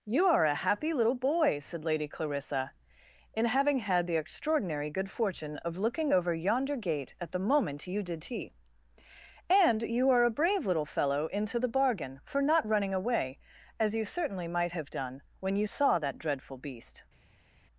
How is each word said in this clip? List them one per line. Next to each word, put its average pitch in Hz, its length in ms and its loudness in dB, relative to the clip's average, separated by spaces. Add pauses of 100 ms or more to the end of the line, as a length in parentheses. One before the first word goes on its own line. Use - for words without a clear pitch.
You 262 220 2
are 233 200 4
a 147 100 2
happy 302 380 -2
little 247 200 2
boy," 254 460 2
said 156 260 -4
Lady 156 220 0
Clarissa," 143 640 -4 (640)
in 226 100 0
having 269 320 2
had 185 300 0
the 170 100 0
extraordinary 160 760 -2
good 190 220 -4
fortune 160 460 -2
of 170 200 -6
looking 240 360 0
over 175 200 2
yonder 247 440 -2
gate 156 420 -4
at 170 140 -6
the 180 40 -2
moment 190 480 0
you 196 160 -4
did; 175 200 -6
tea 196 320 -8 (960)
and 233 320 4
you 240 280 2
are 240 140 6
a 240 60 6
brave 320 360 2
little 165 200 2
fellow 147 420 2
into 208 320 -2
the 240 80 0
bargain 208 560 0
for 277 180 -2
not 302 240 4
running 208 300 0
away, 185 460 -2 (420)
as 214 140 2
you 220 100 0
certainly 202 420 -2
might 175 260 -2
have 156 180 -6
done, 131 320 -6 (180)
when 196 160 0
you 208 100 2
saw 208 360 2
that 143 180 -4
dreadful 139 380 -4
beast. 127 480 -10 (760)